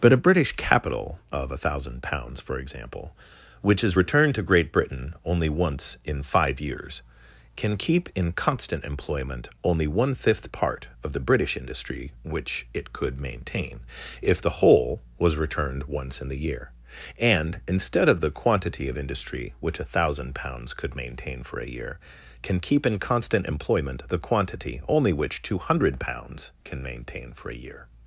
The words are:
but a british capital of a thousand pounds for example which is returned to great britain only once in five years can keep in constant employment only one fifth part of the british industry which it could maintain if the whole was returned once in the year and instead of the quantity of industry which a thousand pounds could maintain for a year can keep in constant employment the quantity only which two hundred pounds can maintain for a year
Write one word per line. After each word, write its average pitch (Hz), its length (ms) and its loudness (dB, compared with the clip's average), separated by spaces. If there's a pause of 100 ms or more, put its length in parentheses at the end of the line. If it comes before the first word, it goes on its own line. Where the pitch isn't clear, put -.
but 120 120 10
a 127 40 8
british 175 360 4
capital - 640 0 (120)
of 67 200 -2
a 69 60 -6
thousand 67 440 -4
pounds 64 400 -6
for 65 160 -6
example 65 560 -10 (480)
which 101 220 6
is 95 160 6
returned 147 380 6
to 110 60 -2
great 85 300 4
britain 69 420 0 (120)
only 82 240 2
once 76 560 0
in 71 180 -4
five 71 380 2
years - 420 -8 (540)
can 107 180 0
keep 170 400 2
in 87 160 0
constant - 540 0
employment 67 640 -4 (120)
only 80 260 2
one 120 280 2
fifth - 380 0
part - 340 -2 (140)
of 71 120 -6
the 67 120 -2
british - 300 4
industry 64 560 -8 (100)
which - 500 -6
it - 200 -6
could 65 260 -4
maintain 62 640 -6 (420)
if 87 180 4
the - 220 0
whole 65 400 6 (160)
was 85 180 4
returned 71 520 -2
once 69 340 -4
in 67 60 -6
the 67 100 -4
year 73 320 -4 (500)
and 87 460 2
instead 92 420 4
of 95 120 4
the 78 100 0
quantity 98 580 0
of 64 80 -4
industry 65 640 -4
which - 200 -2
a - 100 -8
thousand 71 420 0
pounds 62 420 -8
could 62 200 -6
maintain 62 480 -8
for - 160 -8
a 60 120 -8
year 60 280 -8 (460)
can 90 160 0
keep - 260 2
in 107 140 2
constant 117 480 2
employment 73 640 0
the 87 100 0
quantity 95 680 -2
only 135 240 4
which 73 300 -2
two - 160 -2
hundred 95 400 2
pounds - 540 -8 (100)
can 67 220 -10
maintain 60 480 -10
for - 180 -12
a 58 60 -10
year 62 320 -14 (200)